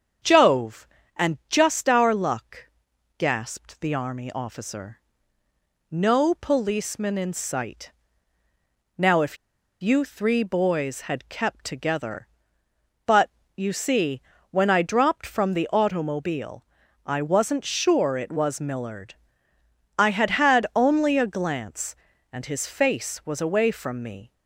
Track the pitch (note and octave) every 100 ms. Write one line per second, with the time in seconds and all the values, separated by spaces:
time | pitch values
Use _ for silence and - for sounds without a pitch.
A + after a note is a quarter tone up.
0 | _ _ - E4 A3+ C3 A2+ - _ _
1 | _ - E3+ D3+ _ - D#4 - - A#3+
2 | A#3 G#3+ F3 A#2 _ - - _ _ _
3 | _ _ D3+ A#2 A#2 - - - D#3 C#3+
4 | B2+ B2+ B2 - A#2+ - - G#2+ G2 A2
5 | _ _ _ _ _ _ _ _ _ D#3+
6 | G3+ B3 D#4 F4 - C#4+ G3+ G#3 - -
7 | G#3 G3 F#3 F3 - C3+ A2+ - - _
8 | _ _ _ _ _ _ _ _ _ -
9 | F#3 E3+ D3 - _ _ _ _ F#3+ C#4
10 | C#4 - G#3+ A#3 G#3+ F3+ F#3 E3 C#3 B2+
11 | - C3+ - - A3+ _ - C3+ D#3 D#3+
12 | A#2 G2+ - _ _ _ _ _ _ _
13 | - G#3+ - _ _ - G3 F#3 - B3+
14 | D#3 C3 _ _ _ F3+ G3 F#3 F3 A3+
15 | C#4+ - - - F#3+ F#3+ - G#3 G#3+ F3+
16 | D3+ D3 D#3+ D#3 A#2 - _ _ _ _
17 | - C#3+ D3+ F#3+ A3+ C#4+ - - - D#4+
18 | D3 B2+ B2 D#3+ D3+ C#3 C#3+ C3+ A#2+ G#2
19 | F#2+ - _ _ _ _ _ _ _ -
20 | G#3 G3 G#3+ - C#4+ B3+ G3 - B3+ D4+
21 | D4+ C#4 A#3 F#3 F3 C#3 G#2+ - - -
22 | _ _ _ B2+ B2 C#3 - - C#4 C3
23 | - - - D3 D#3+ G3+ A3+ - C3+ B2
24 | A#2 G2 A2+ _